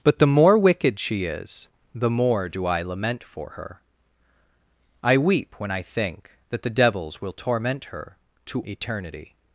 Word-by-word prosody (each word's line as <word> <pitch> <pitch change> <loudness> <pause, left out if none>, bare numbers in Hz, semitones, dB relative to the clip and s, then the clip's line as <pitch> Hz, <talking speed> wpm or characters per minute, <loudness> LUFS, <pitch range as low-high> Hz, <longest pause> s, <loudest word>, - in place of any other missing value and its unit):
But 150 - +5
the 150 - +6
more 155 +9 +8
wicked 180 - +3
she 100 -4 -2
is, - - -8 0.3
the 120 0 -1
more 115 -6 +1
do 95 +2 -6
I 90 -1 0
lament 100 +7 -5
for - - -13
her. - - -14 1.2
I 125 +2 +6
weep 175 +7 0
when 105 -2 -6
I 95 -1 -3
think 90 - -6 0.2
that - - -6
the 125 - -2
devils 105 -10 +1
will 95 -2 -7
torment 125 +2 -3
her - - -13 0.3
to - - -5
eternity." 100 -4 -8
115 Hz, 165 wpm, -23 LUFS, 95-130 Hz, 1.2 s, more